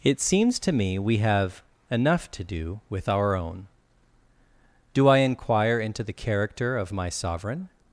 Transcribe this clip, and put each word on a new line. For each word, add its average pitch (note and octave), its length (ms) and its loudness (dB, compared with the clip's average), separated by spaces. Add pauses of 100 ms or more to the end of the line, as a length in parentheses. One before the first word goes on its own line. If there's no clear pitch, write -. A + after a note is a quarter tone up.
It C#3+ 160 2
seems A3+ 400 2
to - 120 -2
me G2 260 0
we G#2 200 0
have G2+ 440 0 (300)
enough C#3 400 0
to - 120 -12
do F2 360 -6 (100)
with F#2+ 180 -4
our G2+ 280 2
own. F2+ 320 -6 (1300)
Do C3+ 120 6
I C3+ 100 8
inquire A#2 640 2
into G#2+ 240 -4
the G2+ 100 -8
character A#2+ 640 -2
of G2 160 -4
my F#2 160 -4
sovereign? G2 600 -6 (240)